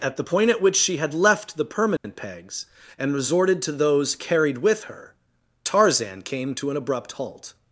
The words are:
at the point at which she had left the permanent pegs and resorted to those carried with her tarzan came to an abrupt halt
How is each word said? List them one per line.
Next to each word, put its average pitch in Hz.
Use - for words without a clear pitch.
at 135
the 151
point 202
at 214
which 190
she 180
had 156
left 185
the 151
permanent 202
pegs 90
and 139
resorted 165
to 156
those 143
carried 151
with 214
her -
tarzan 127
came 135
to 139
an 143
abrupt 127
halt 104